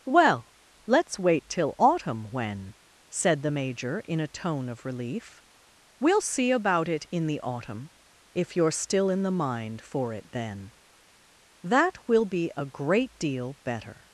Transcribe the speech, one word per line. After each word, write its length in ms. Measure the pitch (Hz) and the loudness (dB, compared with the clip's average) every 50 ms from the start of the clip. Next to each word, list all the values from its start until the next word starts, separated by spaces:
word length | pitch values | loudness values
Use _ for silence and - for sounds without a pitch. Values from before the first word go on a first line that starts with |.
| _ | _
"Well, 480 | 262 262 339 320 254 151 117 - _ _ _ _ _ _ _ - | 6 6 6 8 8 4 2 -4 _ _ _ _ _ _ _ 0
let's 320 | - 240 320 349 - - - | 4 4 4 4 2 -6 0
wait 280 | 180 180 165 147 - | 4 4 4 4 0
till 280 | - - 185 160 131 - | -4 -2 -2 -2 -2 2
autumn 540 | - 214 262 339 - - 165 117 110 110 104 | 6 6 6 6 4 -2 -4 -6 -6 -8 -6
when," 420 | 110 131 117 107 104 98 95 95 - _ _ _ _ _ _ _ | -4 -4 -4 -4 -6 -8 -10 -12 -16 _ _ _ _ _ _ _
said 340 | - - - 190 160 143 139 | -8 0 2 2 2 2 0
the 80 | 151 | -2
Major 500 | 147 143 135 131 123 - - 123 151 214 | -2 -2 -2 -4 -6 -6 -6 -6 -6 -6
in 200 | - - 165 160 | -4 -4 -2 -2
a 80 | 156 147 | -2 -4
tone 400 | - - - 180 156 139 127 123 | -8 -6 -4 -4 -2 -2 -4 -6
of 160 | 117 113 - | -8 -8 -8
relief. 580 | 131 127 123 123 120 147 233 - - - - _ _ _ _ _ _ _ _ _ _ _ _ | -10 -8 -6 -6 -6 -6 -8 -10 -12 -20 -20 _ _ _ _ _ _ _ _ _ _ _ _
"We'll 220 | 240 320 392 427 | 2 4 4 4
see 320 | - - - - 247 247 | 2 0 -2 0 2 2
about 340 | 254 254 208 208 180 170 165 | 2 2 2 2 2 2 2
it 200 | 170 165 151 - _ | 0 -2 -4 -4 _
in 140 | - 170 165 | -4 -2 -2
the 160 | 156 151 - | -2 -2 -4
autumn, 480 | - 127 123 120 - - 107 107 135 165 _ _ _ _ _ _ _ _ _ | -4 -6 -6 -6 -8 -10 -12 -12 -12 -14 _ _ _ _ _ _ _ _ _
if 200 | 180 175 - - | -4 -4 -2 0
you're 160 | 180 165 160 | 2 2 2
still 380 | - - - - 208 190 196 190 | 2 -2 -2 0 2 2 2 2
in 140 | 185 190 190 | 0 0 0
the 80 | 190 | 0
mind 500 | 185 180 151 131 120 117 110 110 113 110 | 0 0 0 -2 -2 -4 -6 -8 -10 -12
for 320 | - - - 139 127 117 110 | -14 -8 -4 -4 -4 -4 -6
it 180 | 101 - - | -10 -12 -8
then. 420 | - 123 117 110 101 98 98 101 - _ _ _ _ _ _ _ _ _ _ _ _ _ _ _ _ _ - | -8 -6 -6 -6 -8 -10 -12 -14 -18 _ _ _ _ _ _ _ _ _ _ _ _ _ _ _ _ _ -4
That 440 | 175 233 269 330 370 - - _ | 2 2 4 2 2 -2 -6 _
will 200 | - 233 220 226 | 2 4 4 4
be 240 | 185 190 175 170 - - | 2 -2 -2 -2 -2 -4
a 120 | 143 143 | -6 -8
great 440 | 139 - - 139 147 185 226 262 240 - | -8 -8 -6 -2 2 2 2 0 -2 -6
deal 380 | _ - 147 135 127 123 127 139 _ _ | _ -4 -4 -2 -4 -6 -8 -10 _ _
better. 400 | 127 120 110 104 110 - - - _ | -6 -6 -6 -8 -12 -20 -20 -20 _